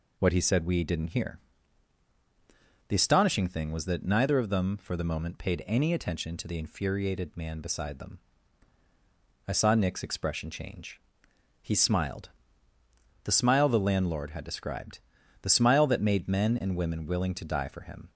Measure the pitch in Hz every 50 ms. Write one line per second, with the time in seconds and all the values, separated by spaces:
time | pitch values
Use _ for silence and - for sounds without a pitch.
0 | _ _ _ _ 95 92 90 90 - - 98 90 82 85 90 87 82 76 87 80
1 | 80 78 - 127 - - - - _ _ _ _ _ _ _ _ _ _ _ _
2 | _ _ _ _ _ _ _ _ _ _ - _ _ _ _ _ _ _ 104 95
3 | - - 147 175 208 190 - - 92 87 - 80 78 76 80 80 76 90 90 -
4 | - 90 101 110 127 139 147 135 117 98 101 92 92 95 101 104 - - 90 85
5 | 85 85 80 80 82 85 - _ - 95 87 - - - 107 127 147 160 170 156
6 | - - 82 - - 85 85 82 - - 85 82 78 78 - - 98 98 95 101
7 | 98 98 95 87 90 76 _ 85 82 80 80 80 76 76 - - 78 73 73 67
8 | 64 60 - - _ _ _ _ _ _ _ _ _ _ _ _ _ _ _ _
9 | _ _ _ _ _ _ _ _ _ - 92 - - 107 113 113 98 92 92 -
10 | - - - - - 78 76 - - 80 - - - - 101 - - - - _
11 | _ _ _ _ _ _ _ _ _ _ _ _ _ - 107 - - - 107 90
12 | 78 69 - - - - _ _ _ _ _ _ _ _ _ _ _ _ _ _
13 | _ _ _ _ _ - - - - 123 131 139 147 143 120 107 95 101 98 95
14 | 95 87 82 73 73 76 76 78 76 - - - - - 69 - - 82 - -
15 | _ _ _ _ _ _ _ - - 98 - - 117 120 131 147 151 135 127 -
16 | 98 107 101 98 87 - 95 95 104 110 120 117 - 95 90 87 87 82 82 80
17 | 78 76 87 90 92 92 90 - 85 76 80 71 67 - - - - - - -
18 | - - _